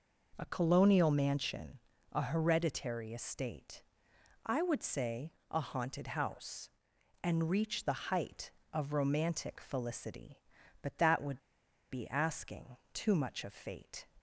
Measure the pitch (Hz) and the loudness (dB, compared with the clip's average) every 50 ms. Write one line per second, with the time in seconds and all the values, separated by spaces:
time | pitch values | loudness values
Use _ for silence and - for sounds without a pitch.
0 | _ _ _ _ _ _ - - - - - - 175 160 175 180 196 202 202 185 | _ _ _ _ _ _ -10 -10 -8 -6 0 2 4 6 8 8 8 8 8 8
1 | 170 156 147 143 139 139 139 143 - - - - 78 69 - - _ - _ _ | 6 6 6 4 4 2 2 0 -2 -4 -6 -6 -8 -10 -14 -16 _ -20 _ _
2 | _ _ - 143 135 120 147 165 160 165 165 165 165 160 - - - 123 120 117 | _ _ -2 -2 -2 0 0 2 4 4 4 4 2 0 -2 -2 -4 -2 -2 -2
3 | 113 110 113 120 - - - - 135 123 87 67 - - - - _ _ _ _ | -4 -6 -8 -8 -8 -10 -6 -6 -6 -6 -6 -10 -14 -16 -18 -18 _ _ _ _
4 | _ _ _ - - - - _ _ - 226 294 359 359 311 - - - - 143 | _ _ _ -20 -20 -20 -20 _ _ -2 0 0 2 2 0 0 -2 -4 -2 -2
5 | 123 117 117 117 143 165 _ _ _ _ - 160 131 - - 131 123 131 - 143 | -2 -2 -2 -4 -6 -10 _ _ _ _ -2 -2 -2 0 -2 -2 -2 -2 -4 -8
6 | 139 - - 156 139 101 - - - - - - - - _ _ _ _ _ _ | -8 -6 -2 -2 -2 -2 -4 -8 -12 -12 -12 -12 -14 -16 _ _ _ _ _ _
7 | _ _ _ _ - 175 165 165 165 160 185 208 214 - - - - - 131 - | _ _ _ _ 0 0 2 2 2 2 2 0 0 0 -4 -2 -2 -2 -2 -2
8 | - - 190 180 135 - - - - - _ _ _ _ - 156 143 143 147 147 | -2 0 0 0 0 -2 -6 -14 -14 -14 _ _ _ _ -4 -4 -2 0 0 2
9 | 139 139 143 151 160 170 165 - - - - - - - - 131 120 120 113 - | 2 2 2 2 2 0 0 -2 -6 -8 -10 -10 -10 -4 -4 -2 -2 -2 -6 -6
10 | - 117 - 117 113 107 143 - _ - - - - - - - - 143 - - | -8 -8 -8 -8 -14 -14 -18 -20 _ -20 -20 -20 -20 -20 -20 -8 -8 -8 0 4
11 | 170 160 160 - 143 143 135 - _ _ _ _ _ _ _ _ _ _ - 127 | 6 6 6 4 2 -4 -4 -6 _ _ _ _ _ _ _ _ _ _ -6 -4
12 | 104 - - 139 156 165 - - - - - - - - 127 - _ _ _ - | -4 -2 0 0 0 0 -2 -6 -10 -10 -12 -12 -12 -16 -18 -20 _ _ _ -2
13 | - 220 202 160 139 - - - - 101 - - - - 95 78 - _ - - | 2 4 4 4 4 0 -2 -8 -8 -8 -12 -10 -10 -8 -8 -8 -12 _ -14 -16
14 | - _ _ - | -16 _ _ -20